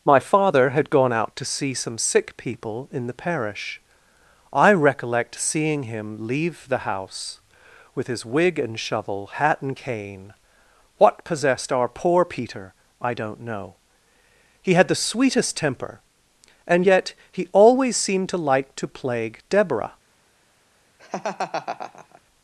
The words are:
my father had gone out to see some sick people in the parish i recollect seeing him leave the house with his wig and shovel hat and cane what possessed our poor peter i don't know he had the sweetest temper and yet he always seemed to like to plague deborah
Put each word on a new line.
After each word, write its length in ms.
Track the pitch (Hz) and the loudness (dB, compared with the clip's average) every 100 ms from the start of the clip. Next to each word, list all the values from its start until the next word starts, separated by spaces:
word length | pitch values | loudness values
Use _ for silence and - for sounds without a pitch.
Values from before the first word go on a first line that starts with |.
my 160 | - 135 | 6 4
father 520 | - 202 196 143 131 | 6 4 4 4 4
had 180 | 127 139 | 2 2
gone 240 | 143 127 | 4 4
out 220 | 113 104 | 2 -2
to 100 | - | -6
see 300 | 131 - 139 | -8 -6 -6
some 220 | 123 - 113 | -6 -8 -4
sick 380 | - 214 208 | 0 0 -2
people 520 | - 143 110 117 110 135 | -10 -10 -8 -8 -10 -8
in 140 | 147 | -8
the 80 | 120 | -8
parish 680 | - 180 165 107 98 - - _ _ _ _ _ _ _ | -8 -6 -4 -6 -8 -14 -14 _ _ _ _ _ _ _
i 220 | 139 175 | 4 6
recollect 640 | 196 143 127 123 117 117 - | 6 4 2 -2 -2 -2 -6
seeing 440 | - 160 156 151 | -4 -2 -2 -4
him 340 | 117 113 107 110 | -6 -10 -10 -10
leave 440 | 113 139 170 - - | -4 -2 -4 -6 -6
the 220 | 123 123 | -4 -2
house 500 | 95 95 - - - _ _ - - _ | -6 -8 -12 -14 -16 _ _ -20 -20 _
with 140 | - 123 | -10 -6
his 180 | 117 | -8
wig 320 | 113 139 180 156 | -4 0 0 0
and 220 | 120 110 | -6 -8
shovel 500 | - 113 104 101 101 | -4 -6 -4 -8 -8
hat 240 | - 147 - | -2 0 0
and 160 | 135 127 | -4 -8
cane 560 | - 113 101 98 98 _ _ _ _ _ _ _ | -8 -8 -10 -14 -20 _ _ _ _ _ _ _
what 300 | 208 - - | 2 2 -8
possessed 440 | 156 139 123 - | -2 0 -2 -2
our 200 | 131 123 | -2 -2
poor 340 | - 180 175 | -2 2 2
peter 500 | 175 - 113 110 95 _ _ _ | 2 -4 -10 -12 -18 _ _ _
i 100 | 120 | -6
don't 300 | 120 110 - | -4 -8 -8
know 320 | 117 107 95 _ _ _ _ _ _ _ _ _ | -10 -10 -10 _ _ _ _ _ _ _ _ _
he 100 | - | 2
had 160 | 175 185 | 4 4
the 80 | 156 | 2
sweetest 600 | - 214 262 233 - - | -4 0 2 2 -2 -2
temper 420 | 151 123 - 110 _ _ _ _ _ _ - | -4 -4 -10 -14 _ _ _ _ _ _ 0
and 200 | 175 | 4
yet 320 | 185 185 - - _ | 6 4 2 -18 _
he 180 | - - | -8 2
always 460 | 190 220 254 262 202 | 8 8 8 0 -2
seemed 320 | - 190 185 | 0 -2 -2
to 80 | 185 | -2
like 380 | 147 135 139 | 2 0 0
to 120 | - 160 | -10 -10
plague 520 | - 135 120 113 113 _ | -6 -4 -4 -4 -8 _
deborah 440 | 196 190 117 - - _ _ _ _ _ _ _ _ _ _ - 185 214 190 180 160 - - - - - _ _ _ | 0 2 -2 -4 -10 _ _ _ _ _ _ _ _ _ _ -14 -10 -10 -8 -8 -8 -10 -12 -14 -16 -20 _ _ _